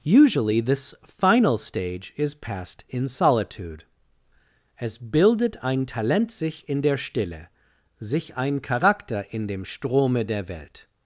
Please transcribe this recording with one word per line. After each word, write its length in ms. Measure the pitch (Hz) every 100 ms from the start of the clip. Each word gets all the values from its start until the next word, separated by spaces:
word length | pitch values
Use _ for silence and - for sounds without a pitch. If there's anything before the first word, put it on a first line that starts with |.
Usually 580 | 143 226 294 156 107 110
this 340 | 117 139 - -
final 540 | - - 185 233 196 113
stage 540 | - - 90 90 - -
is 160 | 147
passed 500 | - - 98 90 - -
in 180 | 127 131
solitude: 760 | - 165 120 98 - 87 78 _ _ _ _ _ _ _ _ _ _
Es 180 | 117 -
bildet 600 | 117 147 202 226 233 -
ein 240 | 127 131
Talent 460 | 131 123 110 180 226
sich 360 | - 120 - -
in 140 | 143
der 160 | 143 135
Stille, 520 | - 131 92 80 85 _ _ _ _ _
Sich 360 | 104 151 -
ein 280 | 127 135 139
Charakter 680 | - 123 180 202 - 107 98
in 140 | 113
dem 180 | 104 98
Strome 600 | 95 - 127 131 131 123
der 240 | 107 104 92
Welt. 380 | 82 73 - _ _